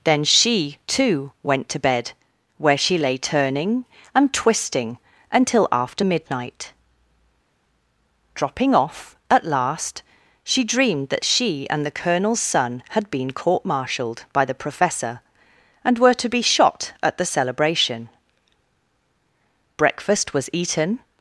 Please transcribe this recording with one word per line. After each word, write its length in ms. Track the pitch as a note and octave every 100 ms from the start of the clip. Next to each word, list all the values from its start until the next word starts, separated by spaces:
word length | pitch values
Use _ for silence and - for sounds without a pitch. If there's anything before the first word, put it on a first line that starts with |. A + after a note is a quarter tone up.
Then 200 | - D3+
she, 540 | D3+ - A3+ A3+ C#3+ C#3+ -
too, 440 | - C4 D#3 C3+ _
went 260 | D3 C3+ -
to 100 | C#3+
bed, 320 | C3+ B2 A#2+ - _ _ _ _
where 200 | D3+ C#3+
she 200 | - F3+
lay 200 | C#3 C3
turning 680 | - D3 C3+ C#3 F3+ B3 B3 - -
and 180 | C4 C#4
twisting 640 | - - A3 - C#3 A2+ A#2+ _ _ _
until 360 | B3 B3+ A#3+ -
after 340 | B2 B2 -
midnight. 720 | F#3+ E3 - B2+ B2 _ - _ _ _ _ _ _ _ _ _ _ _ _ _ _ _ _
Dropping 400 | - C#3+ - C4+
off, 440 | G3 D3 - - _ _
at 160 | - E3
last, 580 | C#3 B2+ D3+ - - _ _ _ _
she 200 | - C4
dreamed 460 | A3 A#3 C4 D3+ C#3
that 140 | -
she 460 | - - B3 C#3+ C#3
and 160 | D3+ D3
the 60 |
colonel's 480 | - F3+ F3 G#3 A#3
son 440 | - E3 A#2+ B2 -
had 200 | G#3+ G#3
been 220 | C#3 C3
court 340 | - E3+ F3+ -
martialed 600 | C#3 B2+ - A#2 A#2 -
by 120 | C#3 C3
the 80 |
professor 680 | C3 D3 - F3 - A#2+ B2 _ _ _ _ _ _
and 140 | - A#3
were 160 | B3
to 160 | B3 A#3+
be 120 | A#3+
shot 520 | - - D#3 - - -
at 160 | D#3+ -
the 80 | F3+
celebration. 840 | D3+ B2+ B2 D3+ E3 - A#2 A#2 _ _ _ _ _ _ _ _ _ _ _ _ _ _ _ _ -
Breakfast 560 | D3+ - - G3+ -
was 160 | C#3+ -
eaten 480 | C3+ B2+ - D#3+ A#3+ _ _